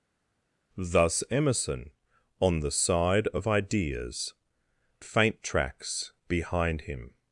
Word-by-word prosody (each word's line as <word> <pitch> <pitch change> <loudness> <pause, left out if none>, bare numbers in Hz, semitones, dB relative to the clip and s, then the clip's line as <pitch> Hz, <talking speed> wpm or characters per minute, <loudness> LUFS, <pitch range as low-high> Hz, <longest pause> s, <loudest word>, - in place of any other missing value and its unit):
Thus 85 -2 +3
Emerson, 125 - 0 0.5
on 85 -4 +3
the 70 -1 -3
side 90 +5 +3
of - - -4
ideas, 100 - -1 0.7
faint 110 -1 +2
tracks - - -3 0.2
behind 85 -2 -1
him. 60 -6 -11
85 Hz, 90 wpm, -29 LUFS, 80-105 Hz, 0.7 s, Thus